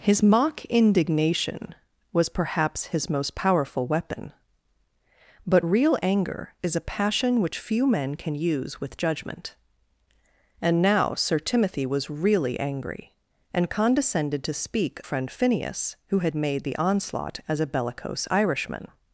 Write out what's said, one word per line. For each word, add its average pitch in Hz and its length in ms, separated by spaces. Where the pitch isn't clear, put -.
His 208 220
mock 240 420
indignation 170 1080
was 170 160
perhaps - 580
his - 220
most 143 280
powerful 156 500
weapon. 147 480
But - 180
real 247 400
anger - 640
is 170 140
a - 120
passion 226 520
which 170 180
few 233 260
men 147 300
can 147 220
use 147 440
with - 160
judgment. - 600
And 170 180
now 196 340
Sir - 260
Timothy 202 440
was 135 260
really 156 500
angry, - 520
and 175 160
condescended 202 760
to 151 100
speak - 480
friend 131 260
Phineas - 680
who 196 100
had 165 160
made 147 260
the - 140
onslaught - 720
as 151 120
a 156 60
bellicose - 640
Irishman. 180 560